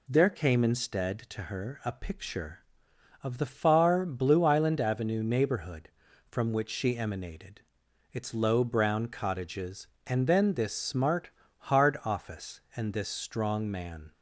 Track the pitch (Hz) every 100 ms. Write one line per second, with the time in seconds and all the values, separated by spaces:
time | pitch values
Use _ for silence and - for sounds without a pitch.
0 | - 143 190 196 147 123 117 120 - 101
1 | 92 101 - - 90 98 104 143 123 -
2 | - 185 - - 78 82 _ _ _ _
3 | _ _ 135 123 143 - 165 156 170 180
4 | 185 127 131 160 165 151 156 156 110 110
5 | 110 110 110 123 135 120 85 80 - _
6 | _ _ _ - 117 110 110 - 127 117
7 | 110 95 90 80 - - _ _ _ _
8 | _ 127 - 113 110 117 117 117 107 107
9 | 117 - 98 92 87 101 92 95 - _
10 | - 127 131 185 208 147 107 - - 127
11 | 135 170 - _ _ _ - 135 143 139
12 | 113 101 - 80 - - _ - 110 101
13 | 98 - - 113 107 107 107 95 87 82
14 | 80 _